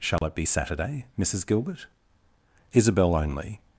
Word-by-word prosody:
Shall 80 - 0
it 80 - -5
be - - -3
Saturday, 135 -2 -2
Missus 100 -4 0
Gilbert?" 115 - -2 0.9
Isabel 100 -8 +5
only 75 +7 -4
105 Hz, 125 wpm, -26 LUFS, 80-120 Hz, 0.9 s, Isabel